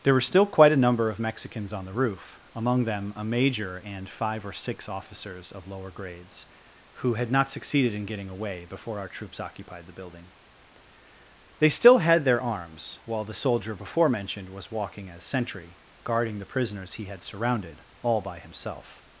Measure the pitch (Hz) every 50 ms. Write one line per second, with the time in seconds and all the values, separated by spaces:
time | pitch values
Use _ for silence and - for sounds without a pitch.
0 | - 139 135 127 - - - 185 208 202 - - 151 151 156 139 123 123 123 113
1 | 113 110 104 - 113 113 - - - - - 117 104 95 107 98 92 92 95 117
2 | 131 117 98 92 - - - - - - - 117 110 123 123 127 120 110 107 101
3 | 98 101 101 107 107 110 120 120 131 139 123 107 104 92 92 92 87 104 101 95
4 | 95 - - - 117 107 110 110 98 101 92 - - - 113 - - - 98 95
5 | - - - - - 104 92 92 90 - - 98 85 98 98 95 95 95 90 -
6 | 98 90 87 87 90 95 - - - - - - - - - - - - - -
7 | - 123 117 107 123 110 127 135 135 - - 127 - - - 143 131 120 104 104
8 | 104 98 110 101 98 95 92 95 107 104 95 87 87 90 107 92 - 117 107 104
9 | 98 92 - - 107 98 - - 101 85 - - 92 - - 87 85 90 87 92
10 | 92 90 87 87 87 92 - - - - - - - - - - - - - -
11 | - - - - - - - - - - - - 151 156 - - - 240 254 233
12 | 160 160 165 170 143 135 123 117 123 120 110 92 85 82 80 82 - - - -
13 | - 113 113 107 104 101 107 - - 139 120 117 - 110 107 87 104 - - 165
14 | 170 147 120 104 98 95 - 104 95 92 95 98 - - 110 110 101 98 - 107
15 | 98 92 85 85 - - - 131 120 - - 98 82 87 87 - - - - -
16 | - - 113 113 117 113 107 101 98 - - 131 123 104 104 98 92 92 - -
17 | 104 95 101 92 - - - 98 113 120 123 110 90 85 78 78 - - - -
18 | - 120 117 107 90 92 87 85 - 82 - - - 110 85 - - - - -
19 | - - - -